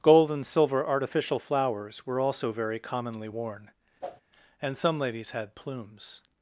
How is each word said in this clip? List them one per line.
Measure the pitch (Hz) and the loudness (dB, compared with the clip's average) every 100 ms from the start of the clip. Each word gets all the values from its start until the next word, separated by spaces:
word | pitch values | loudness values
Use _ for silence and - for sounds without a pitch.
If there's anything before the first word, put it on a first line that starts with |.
Gold | 156 160 151 | 10 8 8
and | 147 | -2
silver | 135 165 151 135 | -2 2 2 2
artificial | 165 139 135 165 - 135 | 0 0 0 -2 -2 -4
flowers | - 143 135 104 104 - - | 0 0 0 -2 -8 -12 -6
were | 127 | 0
also | 135 131 120 | 0 0 -4
very | 110 110 113 | -2 -4 -4
commonly | - 127 120 110 110 | -6 -6 -6 -8 -10
worn, | 110 113 104 104 _ _ _ - - _ _ _ _ | -8 -8 -10 -16 _ _ _ -14 -14 _ _ _ _
and | 139 135 | -6 0
some | 170 156 | 0 0
ladies | 135 113 110 | -2 -4 -8
had | 123 104 | -8 -8
plumes. | - - 131 101 104 - - _ _ | -12 -10 -10 -12 -16 -16 -16 _ _